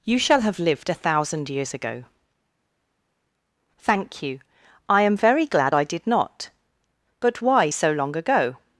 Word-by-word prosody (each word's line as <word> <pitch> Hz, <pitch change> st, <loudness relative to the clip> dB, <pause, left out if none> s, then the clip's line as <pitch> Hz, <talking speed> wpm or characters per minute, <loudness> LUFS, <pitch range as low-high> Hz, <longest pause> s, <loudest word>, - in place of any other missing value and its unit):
You 235 Hz, +2 st, +1 dB
shall 280 Hz, +2 st, +4 dB
have 210 Hz, -5 st, -2 dB
lived 165 Hz, -2 st, -1 dB
a -, -, +1 dB
thousand 150 Hz, -2 st, -2 dB
years 140 Hz, -1 st, -5 dB
ago." 120 Hz, -2 st, -8 dB, 1.7 s
"Thank 200 Hz, -4 st, -2 dB
you: 135 Hz, -3 st, -7 dB, 0.5 s
I 200 Hz, 0 st, +5 dB
am 205 Hz, 0 st, +3 dB
very 245 Hz, +10 st, +4 dB
glad 140 Hz, -, +2 dB
I 145 Hz, -1 st, +3 dB
did 170 Hz, +3 st, -8 dB
not. 235 Hz, +1 st, -1 dB, 0.7 s
But 240 Hz, -1 st, -1 dB
why 250 Hz, -, +3 dB
so 155 Hz, +1 st, +1 dB
long 145 Hz, +1 st, -4 dB
ago? 165 Hz, -, 0 dB
165 Hz, 150 wpm, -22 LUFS, 145-225 Hz, 1.7 s, I